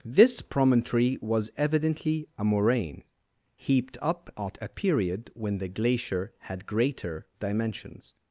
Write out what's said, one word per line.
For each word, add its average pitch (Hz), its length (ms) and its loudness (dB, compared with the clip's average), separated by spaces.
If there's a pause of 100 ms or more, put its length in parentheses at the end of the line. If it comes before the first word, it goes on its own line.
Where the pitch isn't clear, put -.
This 165 380 6
promontory 127 800 2
was 110 360 0
evidently 156 680 0 (100)
a - 60 -2
moraine, 104 600 2 (520)
heaped 131 460 0
up 156 360 -4
at 98 240 -6
a 104 80 -8
period 113 640 -2
when 104 240 -4
the 92 120 -4
glacier 107 720 -2
had 95 260 -10
greater 107 600 -4 (120)
dimensions. 104 760 -6 (160)